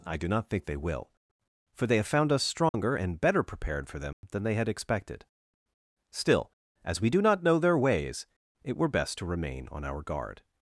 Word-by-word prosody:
I 85 -2 -4
do 85 - -4
not 110 +2 -1
think 100 -4 -3
they 75 - -5
will, 75 -3 -5 0.6
for 125 - -1
they 120 -1 +5
have 105 - 0
found 150 0 +3
us 140 -3 +4
stronger 140 - +1
and 90 - -3
better - - +4
prepared 70 -2 -7
for 75 - -10
them 70 +7 -10
than 100 +1 -4
they 110 -1 +1
had 115 +1 0
expected. 110 - -4 0.9
Still, - - +2 0.3
as - - -3
we 115 - +4
do 190 - +4
not 210 -4 +5
know 165 -1 +6
their 175 -1 +5
ways, 125 - +1 0.4
it - - -5
were - - +3
best - - -1
to - - -6
remain 70 -8 -5
on 75 - -10
our 70 +2 -6
guard." - - -7
105 Hz, 210 wpm, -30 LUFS, -, 0.9 s, know